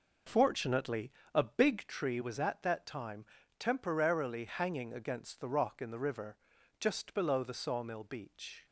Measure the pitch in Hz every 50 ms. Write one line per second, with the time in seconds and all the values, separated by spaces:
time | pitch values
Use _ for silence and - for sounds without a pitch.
0 | _ _ _ _ _ - - 220 262 269 - - - 139 123 127 - - 117 113
1 | 104 - _ - - - - 156 143 110 _ - 262 302 240 202 - - - -
2 | 147 135 120 120 120 123 107 120 147 196 - _ - 175 175 - _ - - 143
3 | 120 110 104 107 110 - - - _ _ _ _ - 226 254 262 - 185 160 156
4 | 156 160 175 160 143 123 117 117 117 - - - 175 185 175 135 123 113 113 123
5 | 110 143 127 120 - - - _ 147 120 131 147 131 107 - - 127 113 113 117
6 | 135 147 131 - 104 107 107 _ _ _ _ _ _ _ _ _ - 220 - -
7 | - - _ 208 185 156 139 131 127 131 120 - - 151 127 120 120 113 113 110
8 | 107 101 135 113 98 - _ - - - - - - _